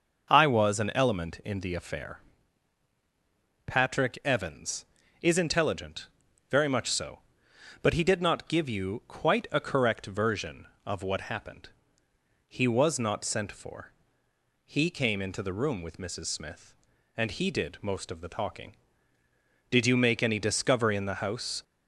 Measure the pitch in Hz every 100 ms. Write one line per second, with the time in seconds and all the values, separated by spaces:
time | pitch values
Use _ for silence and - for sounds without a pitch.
0 | _ _ _ 143 156 113 104 104 104 -
1 | 127 98 85 - - 98 92 87 - 76
2 | 64 - _ _ _ _ _ _ _ _
3 | _ _ _ _ _ _ - 131 131 -
4 | 127 - 143 123 87 71 - - - _
5 | _ _ 170 170 165 170 147 90 80 -
6 | - _ _ _ _ 135 147 127 - -
7 | 69 - _ _ _ _ - - 139 143
8 | 165 185 175 139 - 160 143 104 95 110
9 | - - 156 220 - 147 - 139 120 107
10 | - 98 110 101 85 67 - _ 107 101
11 | 95 95 - 113 - 87 - _ _ _
12 | _ _ _ _ _ - 127 117 160 143
13 | 110 104 - 113 101 - - - - _
14 | _ _ _ _ _ _ _ 147 170 -
15 | 127 101 95 92 98 95 147 104 82 -
16 | 90 - 82 - 76 - - _ _ _
17 | _ - 113 - 190 - 80 - 101 95
18 | - 85 85 - 98 - - _ _ _
19 | _ _ _ _ _ _ _ 123 117 127
20 | 123 117 117 107 104 - - 127 113 101
21 | 98 95 101 117 - - _ _